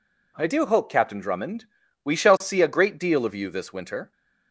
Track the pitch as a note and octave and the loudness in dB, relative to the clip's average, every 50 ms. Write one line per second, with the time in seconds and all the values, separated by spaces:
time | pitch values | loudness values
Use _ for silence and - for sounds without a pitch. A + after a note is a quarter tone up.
0 | _ _ _ _ _ _ _ - D3+ E3 C4+ D#4 D#4 F#3+ A3+ G3+ - - - C3 | _ _ _ _ _ _ _ -4 -4 -2 0 -2 0 2 0 0 0 2 0 0
1 | A2 - G#2 G2+ F2+ G2 F#2 F2+ G#2+ D#3+ A3 A#3 - _ _ _ _ _ _ _ | 0 0 -4 -8 -4 -4 -4 -4 -4 -8 -8 -12 -14 _ _ _ _ _ _ _
2 | _ C#3+ C#3+ - - G#3+ F#3+ F#3 - - G3+ F#3 E3+ D3 B2 D#3+ F#3 G#3 - D3+ | _ -4 -4 2 6 6 6 6 2 -4 2 2 2 2 4 2 2 2 0 -4
3 | F3+ F3+ D#3+ C#3 A#2 G#2+ G2 G2+ G2+ F#2 D#2+ F#2+ F2 - - F#2+ F2+ - G2+ B2 | -2 0 0 0 0 -2 -4 -6 -8 -6 -6 -8 -8 -8 -12 -12 -10 -10 -10 -10
4 | - _ _ _ _ _ _ _ _ _ | -10 _ _ _ _ _ _ _ _ _